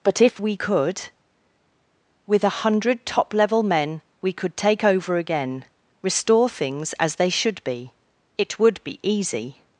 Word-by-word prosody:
But 200 Hz, +2 st, +2 dB
if 235 Hz, -4 st, +5 dB
we 210 Hz, 0 st, -2 dB
could" 190 Hz, -2 st, -1 dB, 1.2 s
"With 205 Hz, 0 st, +2 dB
a 200 Hz, -, +5 dB
hundred 220 Hz, +4 st, 0 dB
top -, -, -1 dB
level 215 Hz, +1 st, +3 dB
men, 160 Hz, -4 st, 0 dB, 0.2 s
we 190 Hz, 0 st, -1 dB
could 180 Hz, -2 st, -6 dB
take 210 Hz, +1 st, +1 dB
over 185 Hz, -3 st, +3 dB
again, 145 Hz, -6 st, -3 dB, 0.4 s
restore 225 Hz, +5 st, +4 dB
things 145 Hz, -5 st, -5 dB
as 160 Hz, -1 st, +1 dB
they 180 Hz, 0 st, +2 dB
should 215 Hz, +2 st, 0 dB
be! 125 Hz, -1 st, -7 dB, 0.5 s
It 205 Hz, -, -2 dB
would 225 Hz, -1 st, +4 dB
be -, -, -10 dB
easy!" 170 Hz, -, -3 dB
190 Hz, 155 wpm, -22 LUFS, 160-210 Hz, 1.2 s, if